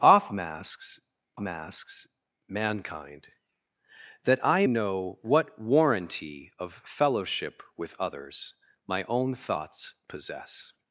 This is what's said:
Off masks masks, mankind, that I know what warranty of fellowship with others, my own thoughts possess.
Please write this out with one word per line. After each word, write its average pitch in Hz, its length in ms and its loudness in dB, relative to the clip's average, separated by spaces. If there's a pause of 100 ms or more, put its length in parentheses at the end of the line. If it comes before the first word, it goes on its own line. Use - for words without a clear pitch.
Off 196 300 8
masks 87 680 -8 (400)
masks, 87 680 -8 (420)
mankind, 92 800 -6 (960)
that 131 180 4
I 180 220 4
know 98 560 0
what 147 340 2
warranty 101 1000 2
of 90 260 -10
fellowship 104 760 -2 (140)
with 85 240 -8
others, 73 540 -8 (340)
my 95 160 -2
own 127 320 -2
thoughts - 580 -6 (140)
possess. - 640 -12 (200)